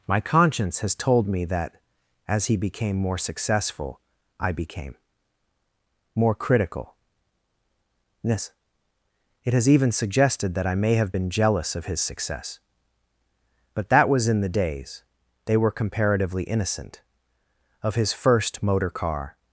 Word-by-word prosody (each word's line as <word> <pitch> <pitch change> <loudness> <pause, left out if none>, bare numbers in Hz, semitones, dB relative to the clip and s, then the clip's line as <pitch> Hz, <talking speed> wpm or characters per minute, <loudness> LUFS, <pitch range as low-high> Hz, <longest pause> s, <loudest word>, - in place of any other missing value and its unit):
My 100 0 +2
conscience 125 - +3
has 105 -3 -1
told 120 -5 +3
me 90 -3 -2
that 85 -1 -5 0.5
as 105 -1 0
he 110 - +1
became 100 +1 -3
more 95 -1 -2
successful 95 - -3 0.4
I - - -1
became 70 -3 -9 1.2
more 115 -1 +3
critical; 110 - -1 1.3
yes 110 -2 -2 0.9
it 120 - -2
has 125 -1 +3
even 135 -3 +6
suggested 110 -2 +2
that 95 0 -2
I 90 - -1
may 110 +4 +2
have 110 -4 0
been 95 -2 -3
jealous 110 -2 +1
of - - -7
his - - -3
success. - - -5 1.1
But - - -6
that - - +7
was 130 -5 +3
in 110 -3 +2
the 100 - -1
days 80 - -4 0.4
(they 110 - +2
were 110 0 +3
comparatively 100 -4 -1
innocent) 105 -1 -4 0.8
of 110 -1 -2
his 110 -3 +1
first 120 -4 +2
motor 95 -3 0
car. 75 -6 -6
105 Hz, 135 wpm, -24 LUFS, 95-115 Hz, 1.3 s, that